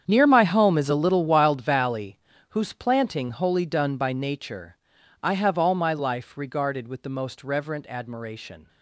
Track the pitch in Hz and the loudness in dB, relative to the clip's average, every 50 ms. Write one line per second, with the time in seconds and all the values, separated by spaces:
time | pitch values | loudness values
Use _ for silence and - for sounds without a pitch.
0 | _ - 202 240 285 294 269 240 214 170 175 220 214 202 170 156 143 139 147 147 | _ 2 4 4 6 8 8 6 6 4 4 4 4 4 4 2 2 2 0 2
1 | 156 185 190 180 165 156 160 156 151 151 147 131 110 156 143 135 127 123 117 110 | 2 2 2 2 2 4 4 6 6 4 2 0 -2 0 0 2 0 0 -2 -4
2 | 104 95 - _ _ _ _ _ _ _ - 214 220 - - _ - 240 254 269 | -8 -10 -14 _ _ _ _ _ _ _ -4 -4 -4 -4 -8 _ 0 0 2 2
3 | 269 - - 151 127 123 117 - 180 180 180 180 180 156 - 156 143 143 139 127 | 0 0 -2 -6 -6 -6 -4 -2 -2 0 0 0 -2 0 0 0 0 0 -2 -2
4 | 135 131 131 131 139 139 143 139 - - 113 95 85 82 - _ _ _ _ _ | -2 -4 -2 -4 -4 -4 -6 -6 -8 -12 -12 -12 -12 -16 -20 _ _ _ _ _
5 | _ _ _ _ - 160 196 190 208 202 170 170 165 180 185 180 170 160 160 147 | _ _ _ _ -4 -2 -2 2 0 0 2 2 2 2 2 2 0 -2 -2 -2
6 | 139 131 123 123 127 - - 143 143 131 - 151 143 143 139 131 117 117 131 127 | -2 -4 -4 -4 -8 -12 -10 -10 -10 -6 -4 -2 -2 -2 -4 -6 -8 -8 -12 -10
7 | - 139 135 135 131 127 - - - 131 143 147 143 151 156 147 139 - 123 123 | -8 -8 -6 -6 -6 -8 -8 -12 -8 -6 -6 -4 -4 -6 -10 -10 -8 -10 -10 -10
8 | 120 117 117 117 117 113 110 110 - - 90 80 80 _ _ _ | -10 -10 -10 -10 -10 -10 -12 -12 -14 -16 -18 -20 -20 _ _ _